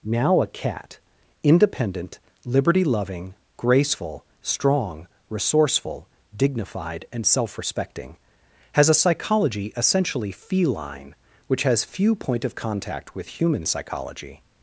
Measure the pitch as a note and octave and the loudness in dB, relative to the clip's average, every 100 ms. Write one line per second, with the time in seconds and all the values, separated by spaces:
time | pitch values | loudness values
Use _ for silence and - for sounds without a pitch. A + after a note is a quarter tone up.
0 | G#2+ A#2 C#3 F3+ G#2+ - B2 E2+ - - | 0 0 4 2 2 -2 -6 -6 -14 -20
1 | _ _ _ _ D3 E3+ G3+ - A2 F2+ | _ _ _ _ 4 6 6 2 -2 -2
2 | E2+ - _ _ B2 C3 C#3 F3 E3+ A2 | -8 -14 _ _ 0 2 4 2 2 0
3 | F#2+ F2+ F#2 - _ - A#2+ C3 C#3+ - | -2 -6 -10 -14 _ -4 4 4 4 -2
4 | E2 D2 _ _ - - C#3 C#3+ G#2 D#2 | -6 -10 _ _ -10 0 2 2 -2 -8
5 | E2 _ _ G#2 - D3+ D3+ - - - | -14 _ _ -4 2 4 4 2 -4 -10
6 | - _ _ G#2 C#3 B2+ F#2+ F#2 E2 E2 | -12 _ _ -2 0 0 -6 -8 -8 -8
7 | - A#2+ G#2+ C3+ A#2 - - - G2 - | -10 -4 0 0 -2 -4 -6 -6 -6 -8
8 | C2 - _ _ _ _ _ - D3 D#3 | -14 -16 _ _ _ _ _ 4 6 6
9 | F3+ E3 - G#3+ D#3+ G#2 G2+ - - F#3+ | 2 0 0 0 2 0 -4 -2 0 2
10 | F3+ B2+ G#2 - - F#3 E3+ F2+ C#2+ C#2 | 0 -2 -6 -8 -4 0 2 0 -6 -10
11 | C#2 - _ _ _ C3 C#3 A#2 - - | -16 -20 _ _ _ 0 2 0 -2 0
12 | G#3 A3+ - A#2+ A#2+ - A2+ G#2 - C#2+ | 0 2 -2 -2 -2 -4 -4 -4 -4 -8
13 | - - F2 - E3+ B2 D#2+ D#2 - C#2 | -8 -12 -10 -2 0 0 -2 -6 -6 -8
14 | C2 - C#2 C#2+ _ _ | -8 -10 -14 -16 _ _